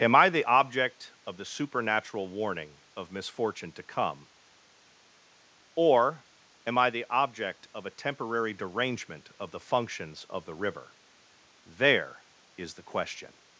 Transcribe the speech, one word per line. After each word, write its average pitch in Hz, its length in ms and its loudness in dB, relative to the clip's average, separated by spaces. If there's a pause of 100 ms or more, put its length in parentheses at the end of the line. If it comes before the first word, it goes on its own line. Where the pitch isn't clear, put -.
Am 117 140 6
I 170 140 10
the 160 160 0
object 127 680 2 (140)
of 95 100 -10
the 95 80 -14
supernatural 110 840 -2
warning 90 480 -6 (180)
of 90 160 -12
misfortune 98 640 -6
to - 100 -16
come? 73 460 -4 (1400)
Or 147 520 6 (420)
am 120 100 0
I 123 140 4
the 117 180 -6
object 117 640 -2
of 101 140 -10
a - 20 -6
temporary 117 640 -4
derangement 98 760 -6 (100)
of 98 100 -8
the 90 100 -12
functions 110 680 -4
of 90 160 -8
the 85 80 -12
river? 82 440 -6 (680)
There 82 600 0 (320)
is 87 160 -10
the 90 100 -20
question. - 520 -6 (240)